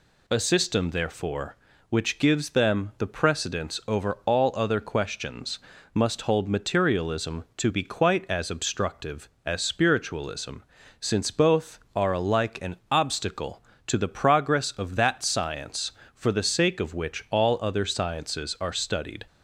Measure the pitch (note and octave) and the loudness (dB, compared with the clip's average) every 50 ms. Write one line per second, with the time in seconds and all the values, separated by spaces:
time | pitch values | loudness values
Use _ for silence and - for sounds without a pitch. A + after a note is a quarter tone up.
0 | _ _ _ _ _ _ - A2+ - - F3 F3+ - - - G#2 F2+ E2+ D#2+ F2 | _ _ _ _ _ _ 0 0 4 4 2 2 2 2 2 2 2 2 0 0
1 | E2 D#2 - - - E2 C#2+ C#2+ C#2 - - _ _ _ _ _ _ _ A#2 A2+ | -2 -2 -4 -6 -4 -4 -2 -4 -6 -8 -10 _ _ _ _ _ _ _ 0 2
2 | A2+ - - - - D3 D3+ D3+ C#3+ - - B2+ A#2+ A2 G#2 G2+ G2 G#2 - _ | 2 0 -2 2 4 4 4 2 0 0 2 4 4 4 4 2 -2 -6 -4 _
3 | A2 F#2+ - - - D#3 D3+ - - F#2 F2 E2+ D#2+ D#2 - - - - A2 G2+ | -6 -4 0 2 2 2 2 2 -4 -4 -4 -4 -4 -6 -8 -8 -4 -2 -2 0
4 | F#2+ G2+ - - _ - A#2+ B2+ C3 C3 - A2+ A2+ G#2+ A2 G#2 - - - A2+ | 0 -2 -4 -2 _ 2 2 4 2 2 2 0 0 0 0 -2 -2 0 0 0
5 | G2 F#2+ - - - C#2+ B1 A#1+ - - - - - - - - - _ _ A2 | 0 0 -4 -8 -8 -10 -8 -10 -10 -10 -10 -12 -14 -20 -20 -20 -20 _ _ 2
6 | A2+ A#2 - - - - G#2+ G#2+ G2 G2+ G2+ G2+ - - - F3 F#3 E3 A2+ F2+ | 2 2 0 -4 0 2 2 2 2 2 -2 -2 0 0 0 2 2 4 2 2
7 | E2 D#2+ D#2+ D#2+ - D#2+ D#2+ E2 - _ _ - - A#2 F#2 G#2 F#2 - - - | 0 -2 -4 -4 -4 -6 -8 -8 -10 _ _ -2 -2 0 0 0 -6 -6 0 2
8 | D#3+ F3 F#3+ G3 F#3+ - G2 F2 E2 - F2+ D#2 - - - - G2+ E2+ - _ | 2 4 4 2 -2 -2 -4 -4 -2 -4 -6 -4 -4 -6 -2 -2 -2 -4 -4 _
9 | - D#2+ D2 D#2+ - - _ _ _ D#2 F2 - - - - - E3 E3+ D#3 G#2+ | -10 -10 -10 -10 -14 -20 _ _ _ -4 -4 -2 -2 -6 0 2 4 4 4 2
10 | - - F2 D#2 C#2+ B1+ G1+ - - - C#2+ - - _ _ - - - - _ | 0 -4 -8 -6 -6 -6 -8 -10 -10 -10 -12 -14 -16 _ _ -20 -20 -20 -16 _
11 | - - A2+ G2+ F#2+ - - - D3+ D#3+ D#3+ D#3+ D#3 - - - _ _ _ G2+ | -4 0 0 0 0 0 2 4 4 6 4 2 0 -6 -20 -20 _ _ _ 0
12 | G2 F#2+ F#2 F2+ F2+ G2 A2 A2+ A#2 A2+ - - - F#2 F2 _ _ _ C#3 D#3 | 0 2 0 0 2 2 2 2 2 0 -6 -8 -8 -8 -8 _ _ _ 0 0
13 | D#3 C3+ - - - F#2 - - D#2+ C2+ - - _ _ _ _ _ - - G2+ | 2 0 -2 -4 -4 -6 -4 -4 -8 -8 -8 -12 _ _ _ _ _ -2 0 0
14 | G2 F2+ - - - C#3 D3 D#3 C#3+ C#3+ D3 C#3+ C3 - - - G2 F2 F2+ F#2+ | 0 -2 -2 2 4 4 4 4 4 2 0 0 0 -4 -6 -6 -6 -4 0 2
15 | A2+ C3 - - - - - - E2+ D#2+ D#2 - - - - - - - - - | 2 2 2 -2 -4 -2 -2 0 -2 -2 -4 -6 -8 -8 -8 -8 -8 -8 -10 -14
16 | - - _ _ - A#2+ G2 G#2 G2 - - - E3+ F3+ F3+ - F2+ D#2+ E2+ E2+ | -20 -20 _ _ 0 2 2 2 0 0 2 2 2 2 2 -2 -6 -4 -4 -4
17 | E2 D#2 - - - _ - G#2+ A2 A#2 A#2+ - - G#2 F#2+ G2+ G2+ F#2+ - - | -6 -4 -6 -10 -6 _ 2 2 4 4 2 0 -2 -2 0 -2 -2 -2 -2 -2
18 | F#2 E2+ E2 D#2+ D2+ - - D#2+ D2 C#2+ - - F#2+ F2 E2 - - - G#2 E2 | -2 -2 -4 -6 -8 -8 -8 -6 -6 -6 -6 -6 -6 -4 -4 -4 -4 -2 -4 -4
19 | D2 - - - - _ _ _ | -4 -6 -12 -14 -16 _ _ _